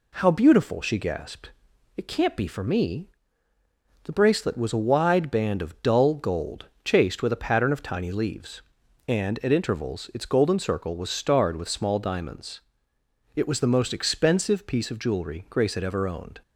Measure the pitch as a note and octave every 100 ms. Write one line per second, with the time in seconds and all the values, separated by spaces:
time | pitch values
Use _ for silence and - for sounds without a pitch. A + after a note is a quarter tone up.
0 | _ - F#3 E3 C4+ A#3 - - - G#2
1 | F2 D2 - - - _ _ _ _ -
2 | - - F4 - F2+ - G2 A3 G#2+ G#2+
3 | G3 _ _ _ _ _ _ _ _ _
4 | - F3+ G#3 G#3+ - - A2+ A2+ A2 C#3+
5 | E3+ F3+ D#3 A2+ A2 G2+ E2 - B2 A2+
6 | C#3 D3+ - F2 D2 - - _ - G3+
7 | F#2+ - A#2+ A#2 - A2+ B2+ C#3+ - F2+
8 | F2 G2 A2 - - - _ _ _ _
9 | - A2+ G2 A2 C3 D#3 F#3 F2 C#2 C#2
10 | - A#2 - C3 D3 F#3+ - D#2+ E2+ E2+
11 | F2+ - - C#3 F#2+ D#2+ E2+ - G#2 G2+
12 | G2+ F2+ D#2 - - - _ _ _ _
13 | _ _ _ - D3 C#3+ B2+ B2+ A#2+ -
14 | - - D#3 F#3 - G3+ - A#2+ - A#2
15 | B2 G2 D#2+ D#2+ - - A2 - F#2 G2
16 | F#2+ E2 - - _